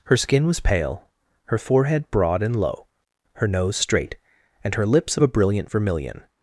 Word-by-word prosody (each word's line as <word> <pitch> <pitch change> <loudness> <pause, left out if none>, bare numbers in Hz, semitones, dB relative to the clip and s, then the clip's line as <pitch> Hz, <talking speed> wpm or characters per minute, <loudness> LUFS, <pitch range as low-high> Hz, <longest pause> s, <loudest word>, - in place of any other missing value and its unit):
Her 130 - +4
skin 140 +5 +2
was 170 -1 0
pale, - - -2 0.4
her 115 - -1
forehead 140 +6 +1
broad 90 -4 +1
and 110 +1 -1
low, 95 - -3 0.5
her 115 - -1
nose 95 0 -1
straight, - - 0 0.5
and 100 - -3
her 110 -3 0
lips 155 +10 +2
of 150 - +2
a 145 - +7
brilliant 100 -5 0
vermilion. 90 - -3
110 Hz, 175 wpm, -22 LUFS, 95-135 Hz, 0.5 s, a